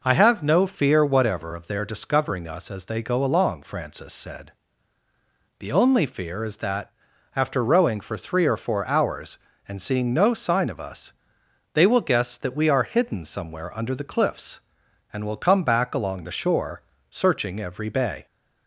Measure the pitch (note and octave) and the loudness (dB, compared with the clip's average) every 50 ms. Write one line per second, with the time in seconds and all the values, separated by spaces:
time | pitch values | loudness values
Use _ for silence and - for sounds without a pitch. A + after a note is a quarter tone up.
0 | _ C3 B2+ C3+ G3 A#3 A#3 F#3 D3+ C#3+ D#3 F3 F#3+ F3+ - - C#3+ C#3 D3+ D#3 | _ 2 4 6 6 6 4 2 0 2 4 4 2 0 0 0 2 4 4 4
1 | D3+ C#3+ C3+ C3 B2+ A2+ F#2 E2 E2 E2 E2 E2+ E2+ - - G2+ G#2 G2+ A2 - | 4 4 4 4 4 4 0 -2 -4 -8 -8 -8 -6 -4 -4 -4 -2 -4 -6 -8
2 | - _ D3 D3+ D3 - G2+ F2+ E2+ E2 D#2+ E2 - - G#2 F#2+ - - A2 A#2 | -4 _ 0 0 2 0 -4 -4 -6 -8 -10 -10 -10 -10 -10 -10 -8 -6 -6 -6
3 | A2+ - B2 B2+ C#3 C3 C#3+ F3 F#3+ C3+ F2 D2+ - - - F2+ D#2 C#2+ - - | -2 -2 -2 0 0 2 2 2 2 0 -2 -6 -10 -10 -8 -8 -8 -8 -12 -14
4 | - - - - - F2+ C#2+ D2 C#2+ - _ _ _ _ _ _ _ _ _ _ | -14 -12 -12 -10 -10 -10 -12 -12 -14 -18 _ _ _ _ _ _ _ _ _ _
5 | _ _ _ _ _ _ _ _ _ _ _ _ G2 G2 A#2+ E3+ A#3+ C4 C4+ A#3+ | _ _ _ _ _ _ _ _ _ _ _ _ -8 0 2 4 4 4 4 4
6 | D#3+ - - - F2+ E2 F2 G2+ A2+ A2 G#2 - - G2+ G2 G2+ - _ _ _ | 2 0 -2 -8 -6 -6 -4 -4 -6 -6 -6 -4 -4 -2 -2 -4 -4 _ _ _
7 | _ _ _ _ _ _ _ C3+ C3+ - - C3+ A#2+ A2+ D3+ E3+ F3 B2+ A2 G#2 | _ _ _ _ _ _ _ -2 -2 0 0 -2 2 4 4 4 4 4 0 -2
8 | - - A2+ F#2 - - - F3+ F3 C#3+ A2+ G2+ - - A2 G2+ G2 - C#3 D#3 | -6 -8 -8 -8 -6 -4 0 2 2 2 0 0 -2 -2 -2 -2 -2 0 0 0
9 | C#3+ G2 D2 C2+ D#2 - - _ _ _ _ _ _ - G2+ F#2+ - - C3 B2+ | 0 0 -2 -6 -10 -14 -16 _ _ _ _ _ _ -10 -10 -8 -2 -2 0 0
10 | B2 A#2+ B2 D3 F#3+ A#3 A#3 - - - E3+ G3 F3 A#2 E2 - D2+ C#2+ - - | 0 0 2 2 2 2 2 -2 -2 0 0 0 0 -2 -4 -8 -10 -12 -12 -14
11 | - - _ _ _ _ _ _ _ _ _ _ _ _ _ D3+ E3+ G#3 A#3+ A#3+ | -16 -18 _ _ _ _ _ _ _ _ _ _ _ _ _ 4 4 6 6 2
12 | - - C3 A#2+ B2 - - - - C3 B2 D3 D#3 D#3 C#3+ C3 A#2+ - - A#3 | 4 4 2 2 2 0 -4 -6 -6 -4 -2 0 2 4 4 2 2 2 0 0
13 | A#3+ - - F#2 E2 - - - E2+ E2+ D2+ D#2+ D#2+ F2 - A2+ A2+ A2+ C3 C3 | 0 0 -4 -6 -6 -6 -6 -8 -6 -6 -8 -8 -8 -8 -6 -6 -4 -4 -4 -6
14 | C#3+ - - A#3 G#3+ - - - - - - - _ _ _ _ _ _ _ _ | -6 -4 0 0 0 0 0 -6 -12 -12 -14 -16 _ _ _ _ _ _ _ _
15 | _ _ - G#2 G#2+ G#2+ G#2+ - - F3 G3 G3 D#3+ B2+ A#2 A#2 B2 - - C3+ | _ _ -8 -6 -4 -4 -4 0 4 4 4 4 4 2 2 2 2 0 -2 -2
16 | G#2+ F#2+ F#2+ F#2 E2 F2 - - - F3+ F3 B2+ D#2 D2+ E2+ - _ _ _ _ | -2 -2 -2 -4 -8 -8 -8 -4 0 0 2 2 0 -4 -8 -12 _ _ _ _
17 | _ _ - - - F#3+ E3 - - G2 F2+ G#2+ G#2 F2+ F#2 - G#2+ A2 G#2 C3 | _ _ -6 0 2 2 2 2 -4 -6 -6 -6 -6 -8 -6 -6 -8 -2 -2 0
18 | B2+ G2+ D2+ C2+ - _ _ _ _ _ _ _ _ | 0 0 -4 -8 -12 _ _ _ _ _ _ _ _